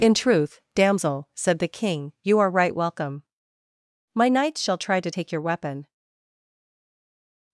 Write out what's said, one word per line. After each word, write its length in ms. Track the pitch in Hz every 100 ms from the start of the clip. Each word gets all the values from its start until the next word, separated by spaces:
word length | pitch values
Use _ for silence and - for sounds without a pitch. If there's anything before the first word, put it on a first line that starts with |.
"In 140 | 226
truth, 460 | 214 254 185 147 - _
damsel," 560 | - 196 202 156 139 -
said 240 | - - 170
the 80 | 175
king, 460 | - 214 156 143 _
"you 160 | 190 214
are 100 | 196
right 260 | 185 180
welcome. 460 | - 170 - 147 143 _ _ _ _ _ _ _ _ _
My 140 | 226 247
knights 320 | 262 294 311
shall 160 | - 185
try 220 | - 185
to 100 | 175
take 240 | 180 165
your 80 | 160
weapon." 480 | 165 170 151 139 143 _ _ _ _ _ _ _ _ _ _ _ _ _ _ _ _